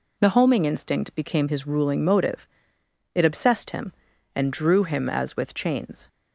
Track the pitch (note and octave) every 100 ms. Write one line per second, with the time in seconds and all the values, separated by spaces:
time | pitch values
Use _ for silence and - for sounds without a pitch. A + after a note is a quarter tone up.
0 | _ _ G3+ A#3+ B3+ A#3+ D3+ D3+ - C#3+
1 | C#3 - D3+ D#3 D3 C#3+ C#3+ D3 C#3+ D3
2 | D#3 G3+ - - _ _ _ _ _ _
3 | _ - D#3+ - B3 A#3 - - F#3 _
4 | _ _ _ - C3+ C3 D#3 F#3+ F3 C#3
5 | B2+ B2+ C3 - C3+ - F3 C#3 - -
6 | - _ _